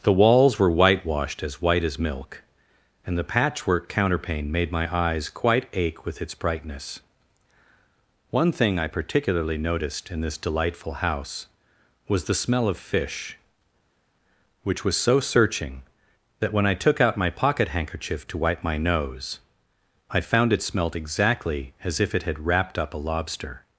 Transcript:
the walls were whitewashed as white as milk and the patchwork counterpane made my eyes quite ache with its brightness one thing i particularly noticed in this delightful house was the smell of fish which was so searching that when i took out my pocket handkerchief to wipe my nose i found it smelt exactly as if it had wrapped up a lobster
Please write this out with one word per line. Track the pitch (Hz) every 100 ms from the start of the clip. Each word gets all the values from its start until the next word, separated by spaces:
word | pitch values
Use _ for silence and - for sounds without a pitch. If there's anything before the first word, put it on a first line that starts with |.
the | -
walls | 95 107 123 135 107
were | 95
whitewashed | 82 92 95 82 76 69 -
as | 76 -
white | 85 87
as | 82 76
milk | 80 67 - - _ _ _ _ _ _
and | - 87
the | 82
patchwork | 120 143 - - 87 -
counterpane | - 98 87 - 78 76
made | 82 85
my | 82 82
eyes | 87 85 80 76
quite | - 117 120 -
ache | 95 85 -
with | - -
its | 82
brightness | - 87 82 73 69 - - _ _ _ _ _ _ _ _ _ _ _ _ _
one | 120 170
thing | - 113 92
i | 80
particularly | 90 80 143 120 87 80 78
noticed | 82 85 76 - -
in | 82
this | 80 78
delightful | 85 78 82 - 82
house | 78 87 73 71 - - _ _ _ _ _ -
was | 98
the | 82
smell | 98 - 123 110
of | 87
fish | - 92 71 - - - _ _ _ _ _ _ _ _ _ _ _ _
which | 98 90
was | 98 -
so | - 135
searching | - 120 110 - 71 65 - _ _ _ _ _
that | 107
when | 104 101
i |
took | 95 151 147
out | 120 104
my | 90
pocket | - 135 143 110
handkerchief | 82 78 73 - 78 -
to | 85
wipe | 82 85
my | 82 78
nose | 85 85 71 65 - - _ _ _ _ _ _ _
i | 95
found | - 117 120
it | 101
smelt | - 98 85 82
exactly | 78 - 104 120 85 73 67 _
as | 92 82
if | 101
it | 92
had | 87 76
wrapped | 80 90 92 -
up | 78
a | 78
lobster | 76 80 80 - - - _